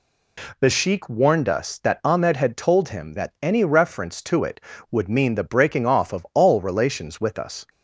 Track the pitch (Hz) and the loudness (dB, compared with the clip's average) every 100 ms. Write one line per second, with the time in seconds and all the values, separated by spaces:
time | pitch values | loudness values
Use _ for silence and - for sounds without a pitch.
0 | _ _ _ - - - 135 - 180 196 | _ _ _ -20 -20 0 0 2 -2 -2
1 | - 113 139 160 110 76 - - 110 101 | -4 0 2 4 0 -2 -6 -4 -2 0
2 | 143 175 170 139 131 113 - 185 170 95 | 0 2 2 0 -2 -2 2 2 0 -8
3 | 78 82 87 _ 151 226 180 151 170 - | -10 -8 -10 _ -2 0 4 4 2 -4
4 | 85 - - 170 80 - - - - 113 | -10 -10 -4 -2 -2 -6 -18 -20 -4 -2
5 | 92 120 131 104 90 117 151 143 120 127 | 0 0 2 0 0 2 2 2 0 0
6 | 85 92 - 143 185 113 92 95 127 - | 0 -8 -2 4 4 4 0 0 0 -2
7 | 76 - 110 - - - - _ | -12 -4 -4 -4 -10 -14 -18 _